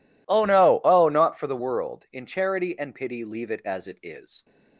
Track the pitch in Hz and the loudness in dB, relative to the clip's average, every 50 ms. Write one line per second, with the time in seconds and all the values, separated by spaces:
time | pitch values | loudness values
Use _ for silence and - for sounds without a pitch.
0 | _ _ _ _ _ - 190 220 214 202 196 190 185 156 117 - - 147 180 180 | _ _ _ _ _ 0 0 0 2 4 6 6 6 6 6 4 4 4 6 6
1 | 170 156 147 151 165 156 - - 147 147 135 123 123 131 123 107 85 67 60 60 | 4 4 4 2 2 2 0 -6 -6 -6 -6 -6 -4 -4 -4 -4 -4 -6 -10 -14
2 | _ _ - 131 127 - - 185 190 190 190 185 180 180 160 - 143 139 117 - | _ _ -16 -16 -16 -10 -6 -4 -4 -2 -2 -4 -4 -6 -6 -8 -10 -12 -10 -10
3 | 135 123 123 117 117 107 107 113 117 104 110 104 _ 101 95 92 90 95 90 _ | -10 -8 -8 -8 -10 -10 -8 -10 -6 -8 -8 -8 _ -8 -8 -8 -8 -12 -16 _
4 | - 85 78 - - - - - _ _ _ _ _ _ _ | -16 -16 -16 -16 -14 -14 -14 -14 _ _ _ _ _ _ _